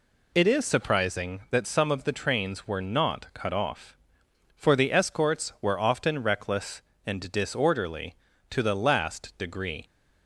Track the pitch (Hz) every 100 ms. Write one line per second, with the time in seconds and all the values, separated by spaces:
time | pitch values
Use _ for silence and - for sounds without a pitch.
0 | _ _ _ 175 175 285 - 135 - 104
1 | 92 92 90 95 - 123 110 - 151 139
2 | 147 135 - 120 95 98 - 95 95 127
3 | 147 71 - - 95 95 90 - - _
4 | _ _ _ _ _ _ 160 135 135 170
5 | 185 - 151 156 - - 104 95 110 127
6 | 165 151 110 101 - 101 - - _ _
7 | - 98 92 104 95 117 151 143 87 80
8 | 80 - _ _ _ 135 110 98 127 127
9 | 80 - - - 90 92 92 76 - _
10 | _ _